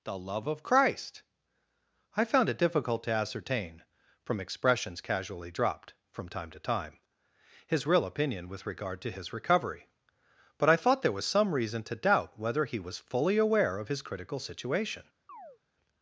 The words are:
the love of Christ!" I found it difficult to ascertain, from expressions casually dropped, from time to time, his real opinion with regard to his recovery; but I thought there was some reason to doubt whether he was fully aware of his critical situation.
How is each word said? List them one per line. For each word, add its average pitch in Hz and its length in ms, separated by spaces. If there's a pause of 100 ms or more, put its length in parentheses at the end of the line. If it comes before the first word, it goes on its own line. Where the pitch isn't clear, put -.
the 98 160
love 101 280
of 151 160
Christ!" - 580 (960)
I 220 80
found 233 240
it 113 80
difficult 147 460
to 117 80
ascertain, 104 720 (400)
from 110 160
expressions 95 600
casually 95 520
dropped, 98 420 (180)
from 92 160
time 82 240
to 80 80
time, 92 380 (720)
his 147 200
real 160 180
opinion 95 440
with 95 160
regard 92 360
to 117 100
his 92 200
recovery; - 560 (720)
but 147 120
I 160 60
thought 262 280
there 101 160
was - 80
some 202 260
reason 117 300
to - 120
doubt 120 440
whether 120 260
he 123 140
was 90 180
fully 165 400
aware 214 400
of 107 120
his 139 120
critical 98 380
situation. 156 640 (1000)